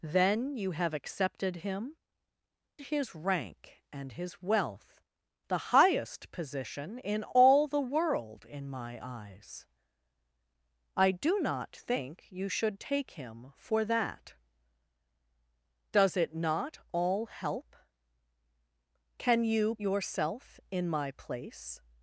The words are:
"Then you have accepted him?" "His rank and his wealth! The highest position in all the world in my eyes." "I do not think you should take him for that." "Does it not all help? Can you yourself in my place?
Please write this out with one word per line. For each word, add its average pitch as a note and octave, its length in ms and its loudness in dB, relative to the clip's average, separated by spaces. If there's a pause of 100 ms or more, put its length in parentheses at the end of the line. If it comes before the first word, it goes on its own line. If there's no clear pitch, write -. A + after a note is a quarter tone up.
"Then G3+ 560 0
you F#3+ 140 -2
have D#3+ 240 -2
accepted F#3 640 -2
him?" G3+ 380 -6 (840)
"His C#4+ 340 -2
rank D#3+ 680 -4 (120)
and C3+ 180 -8
his F3 300 -8
wealth! F3 580 -2 (480)
The - 240 -2
highest C4 600 4
position C#3+ 640 -6
in G#3 260 -2
all C4+ 420 8
the D4 140 0
world B3+ 640 -2
in C#3 240 -8
my A#2+ 320 -6
eyes." G#2 680 -12 (1300)
"I F#3+ 140 6
do E4 280 0
not D3+ 340 -2
think A#3+ 560 -6
you F#3+ 200 -4
should G#3 280 -2
take - 340 -4
him A#2+ 440 -12
for A3 300 0
that." G#3 480 -2 (1600)
"Does G3 220 6
it E3+ 200 2
not E3 460 -2 (120)
all F3+ 320 0
help? F#3+ 500 -6 (1400)
Can A#3 300 2
you A3 340 2
yourself G3 800 -2 (100)
in F3+ 180 -2
my D3 220 0
place? - 680 -10 (240)